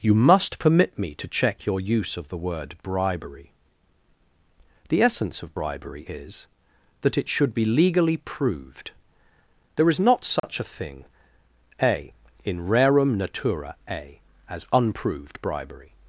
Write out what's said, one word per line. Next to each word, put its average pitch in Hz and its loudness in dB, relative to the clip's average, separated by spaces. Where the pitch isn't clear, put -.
You 107 4
must 151 6
permit 165 4
me 85 -4
to - -12
check - -2
your 95 0
use 101 -2
of 85 -10
the 90 -6
word 82 -6
'bribery.' 92 -4
The 190 2
essence 160 -2
of - -16
bribery 73 -8
is, 73 -12
that 143 2
it 139 -2
should 131 0
be 113 0
legally 165 2
proved; 76 -6
there 160 6
is 156 2
not 240 4
such - -2
a - -6
thing 69 -12
a 87 0
in 90 -4
rerum 131 4
natura 90 -4
a 73 -10
as 87 -10
unproved 104 -2
bribery. 69 -8